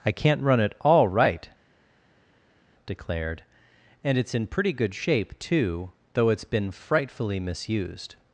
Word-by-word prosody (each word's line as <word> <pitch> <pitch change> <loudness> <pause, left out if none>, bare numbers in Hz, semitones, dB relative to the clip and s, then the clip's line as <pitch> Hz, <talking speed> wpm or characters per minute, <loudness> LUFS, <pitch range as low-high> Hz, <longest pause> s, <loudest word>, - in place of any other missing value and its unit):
"I 105 - +3
can't 150 +9 +2
run 135 -3 +4
it 105 -2 +1
all - - +7
right," - - +2 1.4
declared, 80 -1 -6 0.6
"and 135 -2 +1
it's 125 0 -1
in 115 -2 -1
pretty 195 - 0
good 110 - -2
shape, - - -1
too, 90 - -1 0.2
though 115 -2 +4
it's 110 - -1
been 105 -4 -2
frightfully 115 - -2
misused." 90 +1 -6
110 Hz, 135 wpm, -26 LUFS, 90-130 Hz, 1.4 s, all